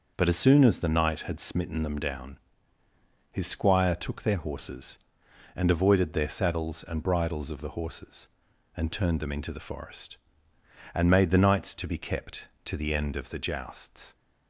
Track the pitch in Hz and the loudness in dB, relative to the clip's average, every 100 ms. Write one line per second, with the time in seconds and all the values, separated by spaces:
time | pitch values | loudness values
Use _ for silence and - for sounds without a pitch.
0 | _ - 87 85 131 143 131 - 82 80 | _ -2 0 4 6 8 6 4 2 2
1 | 80 78 - 82 - 90 85 80 78 73 | 2 -2 -8 0 0 0 -4 -4 -4 -4
2 | 73 67 64 69 _ _ _ _ _ _ | -4 -6 -12 -16 _ _ _ _ _ _
3 | _ _ _ - 87 - 101 92 92 90 | _ _ _ -6 -4 0 4 4 4 0
4 | - - 113 98 78 69 - 65 - - | -4 -4 -2 -2 -4 -6 -6 -6 -10 -10
5 | _ _ _ - - - 90 82 95 98 | _ _ _ -20 -14 0 2 4 6 6
6 | 85 78 76 - 90 82 80 80 - 80 | 4 0 -2 0 0 0 -4 -8 -6 -4
7 | 82 87 82 78 71 73 73 82 80 - | 0 0 0 -4 -6 -8 -8 -8 -8 -8
8 | - - - _ _ _ _ - 80 - | -10 -12 -12 _ _ _ _ -6 -4 0
9 | 90 80 73 71 71 71 - 69 73 - | 0 0 -2 -6 -6 -10 -10 -12 -10 -8
10 | - - _ _ _ _ _ - - - | -10 -10 _ _ _ _ _ -20 -8 2
11 | 87 92 90 90 98 98 - - 76 82 | 6 6 6 6 6 4 0 -4 -4 -6
12 | - 80 - - - _ - 76 76 76 | -4 -6 -6 -14 -14 _ -8 -4 -2 0
13 | 73 69 67 73 - 73 62 - - - | -2 -4 -8 -6 -4 -6 -8 -12 -12 -10
14 | - _ _ _ | -12 _ _ _